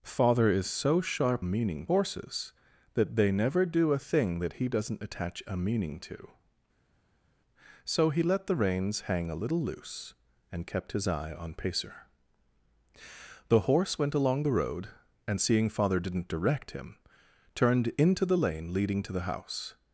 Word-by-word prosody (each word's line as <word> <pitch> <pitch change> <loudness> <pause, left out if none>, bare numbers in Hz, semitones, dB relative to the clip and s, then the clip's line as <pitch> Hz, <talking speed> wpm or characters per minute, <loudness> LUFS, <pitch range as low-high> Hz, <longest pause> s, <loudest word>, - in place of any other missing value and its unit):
Father 120 -3 +4
is 95 -1 +1
so 150 +5 +2
sharp 125 - 0
meaning 90 -5 -2
horses, 195 +2 -1 0.4
that - - +1
they 105 -3 +4
never 130 - +2
do 165 -3 +2
a 140 - +2
thing 135 - 0
that 85 -1 -3
he 125 - -2
doesn't 110 -3 -3
attach 85 -4 -7
a 95 - -6
meaning 90 -4 -2
to. - - -13 1.5
So 160 -1 +3
he 165 +3 +1
let 190 +3 0
the 190 - +2
reins 95 - 0
hang 85 -3 -2
a 80 - -5
little 165 - -1
loose, 140 - -8 0.4
and 85 0 -7
kept 95 -1 -6
his 100 -1 -2
eye 80 -3 -3
on 85 -1 -10
Pacer. - - -5 1.4
The 115 -1 +7
horse 160 - +2
went 145 -1 0
along 135 -1 +2
the 145 -2 +1
road, 120 - -2 0.4
and 100 -2 -1
seeing 110 0 +4
father 100 -4 +1
didn't 90 -1 -5
direct 115 - -1
him, - - -12 0.6
turned 120 -1 +3
into 185 +5 +5
the 185 0 +3
lane 85 - -1
leading 100 +1 0
to - - -9
the 90 -1 -4
house. - - -6
110 Hz, 165 wpm, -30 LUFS, 90-145 Hz, 1.5 s, The